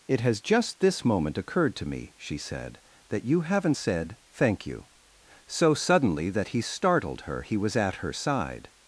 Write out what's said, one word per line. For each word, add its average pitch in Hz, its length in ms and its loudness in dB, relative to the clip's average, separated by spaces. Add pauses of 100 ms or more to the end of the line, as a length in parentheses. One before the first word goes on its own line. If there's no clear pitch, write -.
"It 135 140 2
has 117 200 2
just - 420 2
this 185 240 2
moment 85 320 2
occurred 147 400 0
to - 80 -8
me," 64 320 -8
she - 200 -8
said, 62 440 -10 (280)
"that - 160 -4
you 156 160 2
haven't 175 360 0
said 92 440 -2 (160)
'Thank 113 340 2
you.'" 58 220 -10 (580)
So 160 280 4
suddenly 101 560 2
that 95 180 -2
he 117 140 -2
startled 131 600 0
her 67 200 -6
he 110 140 -4
was 104 200 0
at 101 200 0
her 76 160 -6
side. 76 580 -4 (180)